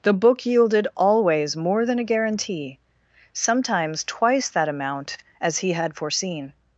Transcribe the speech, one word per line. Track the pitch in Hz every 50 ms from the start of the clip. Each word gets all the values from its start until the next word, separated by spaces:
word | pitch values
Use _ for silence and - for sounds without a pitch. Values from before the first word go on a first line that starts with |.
| -
The | 208 202
book | 185 220 240 254 254 -
yielded | 240 247 240 233 220 220 214 208 - _
always | - 180 196 214 226 214 175 156 151 151 147 147
more | 160 165 175 196 220 233
than | 240 247 240
a | 240
guarantee; | 220 226 220 220 220 214 208 - - 190 160 143 131 135 _ _ _ _ _ _ _ _ _ _ _ _
sometimes | - - - 233 254 254 - 220 175 160 156 156 156 -
twice | - - - 226 233 262 277 254 -
that | - 170 156
amount, | 156 147 143 139 135 143 139 139 - - - _ _ _ _
as | - 170 160 -
he | - 185
had | 170 170 165 160 156
foreseen. | - 160 151 - - 190 190 175 151 139 135 - _ _ _ _